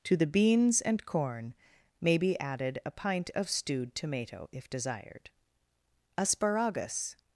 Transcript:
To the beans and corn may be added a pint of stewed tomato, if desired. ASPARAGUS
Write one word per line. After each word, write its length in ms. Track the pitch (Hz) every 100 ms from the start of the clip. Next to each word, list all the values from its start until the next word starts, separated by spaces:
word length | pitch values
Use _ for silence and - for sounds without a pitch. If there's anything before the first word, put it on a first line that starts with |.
To 120 | - 180
the 100 | 156
beans 540 | 190 220 226 240 233
and 240 | - 220
corn 480 | - 165 135 117 117 - _ _ _ _
may 160 | 170 165
be 220 | 185 180
added 400 | 143 131 131 135
a 60 | -
pint 380 | - 202 185 175
of 140 | - 196
stewed 440 | - - 135 123
tomato, 560 | - 156 131 117 92 78
if 180 | 131 -
desired. 600 | 127 127 110 - - - _ _ _ _ _ _ _ _ -
ASPARAGUS 1000 | 196 - 208 214 233 160 - - - - _